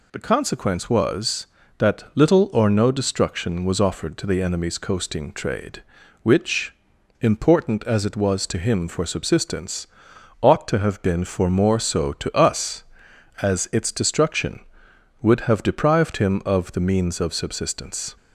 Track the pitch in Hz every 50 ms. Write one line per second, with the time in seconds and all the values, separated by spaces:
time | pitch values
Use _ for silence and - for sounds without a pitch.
0 | _ _ - - - - 214 285 285 - - - - 101 92 87 - - 120 107
1 | 80 55 65 90 113 - - - - _ _ _ _ _ _ _ 113 104 98 -
2 | - - _ 135 147 156 196 190 202 - - 120 107 104 101 104 110 131 131 123
3 | - - - - 101 82 - - - 90 85 87 90 95 95 101 104 92 90 -
4 | - 80 78 - - 98 95 92 95 90 90 85 85 85 - - - - 98 90
5 | - - - 85 73 - - - - 78 64 50 - - - - _ _ _ -
6 | - - _ _ _ 110 123 175 - - - - - - _ _ _ _ _ _
7 | _ _ _ _ - 113 107 - - - 165 160 - - 110 104 - 120 117 107
8 | 101 104 - 104 104 101 98 95 - - - 90 85 123 117 92 85 82 - -
9 | 87 - - 85 - - 170 160 - - - 78 80 - - - - _ _ -
10 | - - - - - - - _ - 123 160 170 - - - 104 101 104 98 -
11 | - 95 87 85 90 - - - 95 90 92 95 101 107 110 113 - - - 87
12 | 73 71 73 _ - - - 123 160 143 - - - - - - - - - -
13 | - - - - _ _ _ - - 101 95 90 - - - 113 - - - -
14 | 104 - - - 151 156 - - - - - - - - - - - - _ _
15 | _ _ _ _ - 107 120 - - - 113 98 - 104 - - - 147 156 165
16 | 160 - - - 113 95 98 - - 101 98 92 87 - - 95 90 92 95 95
17 | 90 87 85 - 90 82 - - - 78 - - - - - - 65 - - -
18 | - - - _ _ _